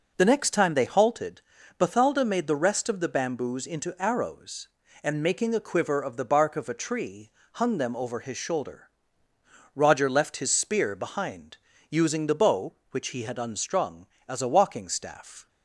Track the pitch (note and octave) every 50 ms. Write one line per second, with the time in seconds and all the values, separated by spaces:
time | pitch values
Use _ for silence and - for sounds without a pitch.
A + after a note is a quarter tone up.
0 | _ _ _ - F#3 G#3 C#4 C#4+ - - - G#3+ G3 F3 D#3 C3+ A#2+ - - F#3+
1 | G#3+ A#3 A#3 - G2 F2 F2+ - _ _ _ _ - - _ _ F#3 F3 - A#3
2 | B3+ C#4 C4+ C#4 C4 A3 G3 F3+ D#3 C#3+ D3+ C#3+ D#3+ G3 G#3 - - - G#3 F#3
3 | E3+ D#3+ - C#3 C3 B2+ B2+ A#2 B2 B2 B2 C3 B2+ - E3+ D3+ - F3 - -
4 | F#3 G#3+ B3 G3+ A#2 E2 D2 - - - - - - _ _ _ _ _ _ -
5 | - D3+ D3+ D3 D3+ E3+ F#3 - A#3 A3+ A3+ G#3+ A3 - - F3 D3+ - C#3+ C#3+
6 | B2+ C3+ A#2+ B2 C3 - C#3+ D3 D#3 D3 - D#3 A#2+ - A#2+ - - - A#3+ A#3+
7 | E3+ G#2 F#2+ G#2 G#2+ _ _ _ _ _ _ - A#3 B3 A3+ D#3+ C3 A#2+ A#2+ A#2
8 | B2+ A#2 A#2+ A2+ - C3+ A#2+ - - - E3+ D3+ B2+ - - - - _ _ _
9 | _ _ _ _ _ _ _ _ _ _ _ - _ _ _ C3+ D3 D3 D#3 C3
10 | C#3 C3+ B2+ C#3+ D#3 - - - C#3+ A#2+ - - - _ G#3+ G#3 D3+ G#2 G2+ F#2+
11 | A#2 - - G3+ F#3+ D3 G2 F2 D2+ D2+ - _ _ _ _ _ _ _ D3+ D#3+
12 | E3 D#3 D#3 D#3+ D#3 D3 D3+ D3+ A3 G3 A#2 F#2 G#2 D#3+ _ _ _ _ - C3
13 | - - - B2+ A2 A#2+ A#2+ B2 A#2+ A#2 G#2+ G2 - - - F#3 D#3 F#2+ E2 E2
14 | F#2 _ _ _ _ - C3 A#2+ C3 A#2+ C3+ F#3 G3+ - - A#2+ F#2+ E2 - -
15 | - F2 D2 - - - - - - _ _ _